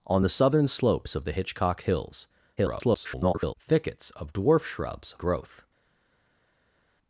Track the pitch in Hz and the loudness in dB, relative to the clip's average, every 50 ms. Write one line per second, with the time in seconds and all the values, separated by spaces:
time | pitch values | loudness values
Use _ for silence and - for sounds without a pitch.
0 | _ - 95 95 95 92 - - 131 135 143 151 147 135 - - - 113 90 67 | _ 2 2 4 4 2 4 4 4 6 6 4 4 2 2 2 2 2 2 2
1 | - - - 82 - 82 78 92 92 - - - 92 90 87 - - - 92 69 | -2 -4 -6 -4 -4 -4 -4 -4 -4 -6 -4 -2 0 0 0 -2 -2 -2 0 0
2 | 50 50 - - - _ _ _ _ _ _ - 101 - 57 - - 120 107 - | -2 -6 -12 -14 -14 _ _ _ _ _ _ 0 0 0 0 -2 0 0 0 0
3 | - - - 64 - 92 - - - 76 - _ _ - 156 160 - - - _ | -2 -10 -6 0 0 0 0 0 -2 -6 -6 _ _ 0 0 0 0 -4 -10 _
4 | - - - - 82 76 - 98 98 131 160 165 - - - - 78 58 - - | -14 -14 -10 -12 -12 -8 -6 0 4 4 4 4 2 -4 -8 -6 -6 -8 -8 -12
5 | - - - - 85 87 87 - - - - - _ _ _ _ _ _ _ _ | -14 -16 -14 -6 -2 -2 -2 -2 -4 -14 -20 -20 _ _ _ _ _ _ _ _
6 | _ _ _ _ _ _ _ _ _ _ _ _ _ _ _ _ _ _ _ _ | _ _ _ _ _ _ _ _ _ _ _ _ _ _ _ _ _ _ _ _
7 | _ | _